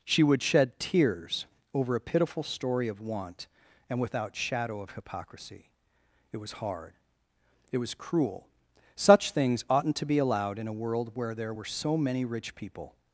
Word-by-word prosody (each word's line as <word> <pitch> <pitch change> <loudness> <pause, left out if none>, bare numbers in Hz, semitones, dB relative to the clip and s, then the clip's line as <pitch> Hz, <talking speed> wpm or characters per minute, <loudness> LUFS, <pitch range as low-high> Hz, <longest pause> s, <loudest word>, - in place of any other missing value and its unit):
She 160 - +5
would 145 -2 +5
shed 130 -4 +4
tears 125 - +1 0.3
over 130 -3 0
a 115 - -2
pitiful 165 +3 0
story 125 -5 -2
of 105 -1 -7
want, 100 -5 -8 0.4
and 125 - -3
without 110 -4 -4
shadow 115 -5 -3
of 100 - -13
hypocrisy. - - -13 0.7
It - - -8
was 105 -2 -10
hard, - - -8 0.8
it 130 - 0
was 120 -2 -3
cruel; 145 - -2 0.5
such 200 0 +8
things 125 -6 +1
oughtn't 145 +3 +3
to 155 - -3
be 150 0 +2
allowed 105 -7 +1
in 110 0 -6
a 110 - -6
world 115 +1 -3
where 115 -2 -5
there 110 -1 -6
were 110 -2 -10
so 150 +9 -1
many 130 -4 0
rich 115 -3 -6
people. - - -13
120 Hz, 170 wpm, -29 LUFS, 110-145 Hz, 0.8 s, such